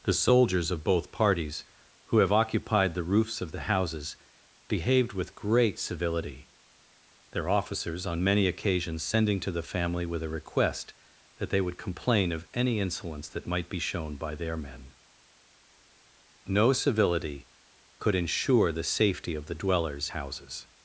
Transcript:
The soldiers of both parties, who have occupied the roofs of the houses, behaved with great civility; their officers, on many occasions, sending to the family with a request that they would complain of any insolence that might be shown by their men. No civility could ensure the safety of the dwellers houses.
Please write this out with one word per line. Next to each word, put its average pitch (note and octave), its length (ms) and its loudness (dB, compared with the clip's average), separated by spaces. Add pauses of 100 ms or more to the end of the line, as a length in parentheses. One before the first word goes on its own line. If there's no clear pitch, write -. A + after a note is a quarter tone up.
The - 100 2
soldiers F#2+ 580 4
of D#2+ 120 -4
both F#2 280 2
parties, F2 520 0 (420)
who - 120 2
have F#2+ 140 6
occupied G#2 640 2
the F2 80 -2
roofs G#2 360 0
of E2 120 -6
the D2+ 100 -8
houses, F2 540 -2 (520)
behaved A2 460 0
with F#2 220 -4
great A2 420 2
civility; D#2+ 720 -4 (840)
their E2 140 -2
officers, F#2 600 -2
on E2+ 160 0
many G2 240 4
occasions, F2 560 -2
sending G#2 380 2
to F#2+ 100 -4
the E2+ 100 -2
family F2 460 -2
with E2 160 -4
a D#2+ 60 -4
request D#2+ 680 -2 (420)
that G2 140 -4
they G2 100 2
would F2+ 160 -4
complain F#2+ 540 0
of E2 240 -6
any A#2+ 240 0
insolence E2+ 500 -6
that - 180 -8
might F2 220 -2
be F#2 100 -4
shown D#2 360 -4
by D2+ 180 -6
their E2 240 -4
men. C2 360 -12 (1600)
No G#2+ 240 6
civility F2 760 0 (500)
could G2+ 160 0
ensure F#2 560 2
the D#2+ 140 -4
safety F#2 500 0
of D2+ 120 -8
the D#2+ 100 -6
dwellers E2 560 -2
houses. - 600 -10 (160)